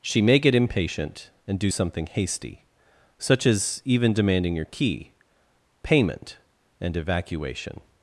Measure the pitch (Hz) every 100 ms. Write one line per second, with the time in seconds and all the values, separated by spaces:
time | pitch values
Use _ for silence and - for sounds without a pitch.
0 | - 117 107 139 143 123 120 104 82 -
1 | 76 - - _ - 95 101 - 90 85
2 | 80 - 92 - 64 - _ _ _ _
3 | _ _ - 131 131 104 - - - 123
4 | 120 107 101 92 87 85 78 - 127 67
5 | - _ _ _ _ _ _ _ - 156
6 | 95 - - - _ _ _ _ 90 85
7 | 82 87 - 82 71 60 - - _ _